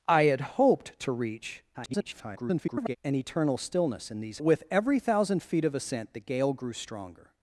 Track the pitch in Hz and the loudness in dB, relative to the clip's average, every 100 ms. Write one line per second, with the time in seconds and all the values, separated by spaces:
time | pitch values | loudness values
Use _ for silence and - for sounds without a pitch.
0 | - 160 151 135 139 - 269 160 - - | 4 6 6 2 -2 4 6 6 0 -6
1 | - 120 117 113 - - _ - 120 202 | -4 -2 -2 -6 -12 -16 _ -14 -6 -6
2 | - - 110 98 120 175 - 120 233 123 | -6 -12 -12 -8 -2 -2 -2 -4 -6 -6
3 | 147 139 127 170 151 123 - 180 165 110 | -2 -2 -2 0 0 0 -2 0 0 -2
4 | - 107 110 104 156 156 - 190 226 277 | -8 -8 -8 -2 4 4 4 0 2 0
5 | - 208 196 190 - 165 156 139 - 123 | 2 2 2 0 0 0 0 -2 -4 -6
6 | 107 117 - 127 139 131 123 110 - 107 | -8 -12 -6 0 0 -2 -8 -10 -12 -12
7 | 92 80 - _ | -12 -16 -20 _